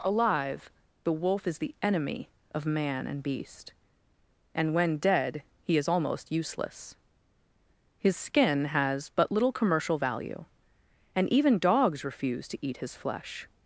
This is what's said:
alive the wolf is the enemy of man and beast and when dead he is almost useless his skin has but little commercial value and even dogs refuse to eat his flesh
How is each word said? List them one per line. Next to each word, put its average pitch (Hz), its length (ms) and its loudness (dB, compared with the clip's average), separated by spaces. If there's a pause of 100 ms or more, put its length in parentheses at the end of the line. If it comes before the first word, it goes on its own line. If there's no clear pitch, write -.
alive 175 680 0 (320)
the 170 80 2
wolf 180 360 0
is 160 120 -4
the - 220 -6
enemy 175 480 -2 (240)
of 151 120 -4
man 147 420 -2
and 143 160 -6
beast - 500 -6 (800)
and 160 200 0
when 165 240 2
dead 147 460 0 (180)
he 165 160 2
is 147 100 0
almost 160 440 0
useless - 640 -6 (1040)
his 190 160 2
skin 147 520 2
has 139 480 0
but - 160 2
little 233 220 2
commercial 165 460 2
value 123 460 -4 (720)
and 185 140 2
even 269 300 4
dogs 180 460 2
refuse 131 440 -4
to - 120 -8
eat 135 160 -6
his - 180 -8
flesh - 520 -8 (180)